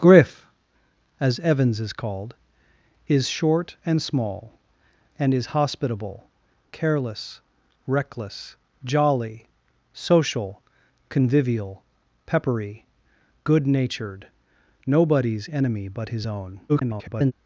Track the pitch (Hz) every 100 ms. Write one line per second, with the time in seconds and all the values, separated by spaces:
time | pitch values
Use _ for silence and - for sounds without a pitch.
0 | 170 185 - - _ _ _ _ _ _
1 | _ _ 135 123 170 139 127 110 110 -
2 | 113 95 110 - _ _ _ _ _ _
3 | - 143 127 - 160 160 175 - 165 160
4 | - 135 107 95 110 _ _ _ _ _
5 | _ - 139 131 120 151 143 - 135 107
6 | 104 90 _ _ _ _ _ - 160 151
7 | 123 107 - - _ _ _ _ - 139
8 | 139 - 101 - - - _ _ 120 147
9 | 147 131 113 113 _ _ _ _ _ -
10 | - 175 151 123 98 104 _ _ _ _
11 | _ 143 127 143 131 113 98 98 _ _
12 | _ _ - 165 143 117 104 104 _ _
13 | _ _ _ _ - 156 139 135 127 -
14 | 107 95 - _ _ _ _ _ - 147
15 | 165 147 117 110 104 147 131 107 98 101
16 | 110 113 110 104 92 95 - 147 123 107
17 | - 110 135 -